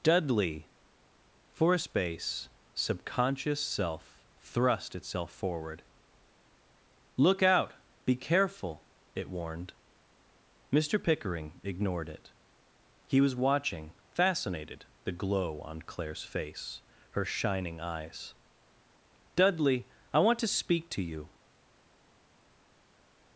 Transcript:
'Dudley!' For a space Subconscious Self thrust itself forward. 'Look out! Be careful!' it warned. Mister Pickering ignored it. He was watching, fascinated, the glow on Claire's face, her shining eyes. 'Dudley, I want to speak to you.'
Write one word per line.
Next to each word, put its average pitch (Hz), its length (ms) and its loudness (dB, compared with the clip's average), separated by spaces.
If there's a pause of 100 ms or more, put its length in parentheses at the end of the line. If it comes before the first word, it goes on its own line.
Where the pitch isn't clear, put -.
'Dudley!' 117 640 2 (800)
For 170 280 2
a 170 40 -2
space - 680 -4 (260)
Subconscious 135 880 -2
Self - 640 -4 (120)
thrust 120 580 0
itself 87 340 -4
forward. 80 540 -6 (1300)
'Look 185 240 6
out! 185 320 4 (320)
Be 131 100 4
careful!' 160 720 0 (300)
it 92 120 -4
warned. 85 460 -6 (1000)
Mister 156 280 2
Pickering 87 640 -2
ignored 90 460 -2
it. - 240 -14 (760)
He 131 140 4
was 139 140 2
watching, 123 600 0 (160)
fascinated, 92 760 -2 (200)
the 95 60 0
glow 90 500 0
on 78 200 -10
Claire's 78 420 -8
face, - 600 -10 (280)
her 98 140 -2
shining 92 560 -2
eyes. 82 540 -8 (1000)
'Dudley, 160 540 2 (220)
I 147 80 4
want 226 200 4
to 214 80 -2
speak - 420 0
to - 120 -4
you.' 78 280 -6 (2000)